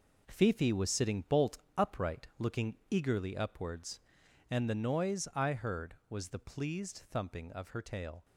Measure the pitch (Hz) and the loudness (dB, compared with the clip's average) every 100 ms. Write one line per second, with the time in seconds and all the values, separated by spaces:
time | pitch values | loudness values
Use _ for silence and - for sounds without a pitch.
0 | _ _ - - 208 220 131 101 95 - | _ _ -20 4 6 6 4 4 2 2
1 | 113 101 - 147 139 - _ - 202 - | 2 0 2 4 4 0 _ 0 0 2
2 | 87 80 - - 117 - 110 - _ 190 | -2 -2 -14 -4 -2 0 -4 -4 _ 0
3 | 135 110 95 92 107 - 87 85 - - | 2 0 0 -4 -4 -4 -6 -6 -10 -14
4 | _ _ - _ _ 123 117 107 117 151 | _ _ -20 _ _ -2 0 0 0 2
5 | 190 196 - 143 139 131 120 87 85 - | 0 -2 -4 0 0 0 -2 -4 -6 -14
6 | _ 104 90 95 - - 147 175 196 - | _ -8 -6 -10 -10 -6 -4 -4 -8 -12
7 | - 120 95 87 82 95 92 117 - 101 | -6 -4 -4 -8 -8 -10 -8 -8 -6 -6
8 | 82 82 _ | -6 -10 _